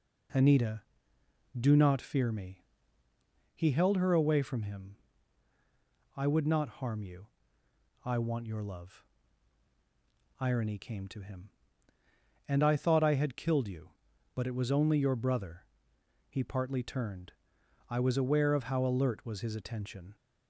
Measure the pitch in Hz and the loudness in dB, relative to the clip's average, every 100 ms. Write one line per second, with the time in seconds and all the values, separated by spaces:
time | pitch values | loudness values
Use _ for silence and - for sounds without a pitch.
0 | _ _ _ 135 139 139 113 110 _ _ | _ _ _ 4 6 6 2 -4 _ _
1 | _ _ _ _ _ 120 131 147 147 135 | _ _ _ _ _ 0 4 6 6 2
2 | - 139 120 107 92 95 _ _ _ _ | -2 -2 0 -2 -8 -14 _ _ _ _
3 | _ _ _ _ _ _ 160 131 185 196 | _ _ _ _ _ _ 0 2 2 2
4 | 185 170 151 151 135 123 101 101 95 101 | 2 4 4 2 0 -4 -4 -8 -12 -18
5 | _ _ _ _ _ _ _ _ _ _ | _ _ _ _ _ _ _ _ _ _
6 | _ - 143 156 147 156 143 - 127 110 | _ -2 0 2 2 0 -2 -6 -6 -4
7 | 98 90 104 _ _ _ _ _ _ _ | -8 -12 -16 _ _ _ _ _ _ _
8 | 123 120 117 117 117 110 104 90 87 - | -4 -2 -2 -4 -4 -6 -6 -8 -12 -20
9 | _ _ _ _ _ _ _ _ _ _ | _ _ _ _ _ _ _ _ _ _
10 | _ _ _ _ 127 120 110 104 - 107 | _ _ _ _ -2 0 -2 -4 -8 -8
11 | 98 104 98 92 98 _ _ _ _ _ | -8 -10 -12 -12 -16 _ _ _ _ _
12 | _ _ _ _ - 139 151 151 - 160 | _ _ _ _ -2 2 4 2 4 4
13 | 156 139 147 - - 151 107 85 78 _ | 4 2 -2 -4 0 0 0 -8 -14 _
14 | _ _ _ - 127 127 120 139 151 151 | _ _ _ -6 -4 -2 0 2 4 2
15 | 139 123 127 127 92 85 _ _ _ _ | 2 0 0 -2 -4 -14 _ _ _ _
16 | _ _ _ 135 123 131 131 135 120 135 | _ _ _ -6 -2 -4 -2 -4 -4 -4
17 | 113 92 92 _ _ _ _ _ _ 120 | -4 -6 -14 _ _ _ _ _ _ -2
18 | 127 123 131 151 147 147 117 131 131 127 | 0 0 0 2 2 0 0 -2 0 2
19 | 135 107 117 101 117 107 - 110 101 98 | 0 -2 -8 -6 -6 -6 -6 -8 -8 -10
20 | 87 107 _ _ | -16 -20 _ _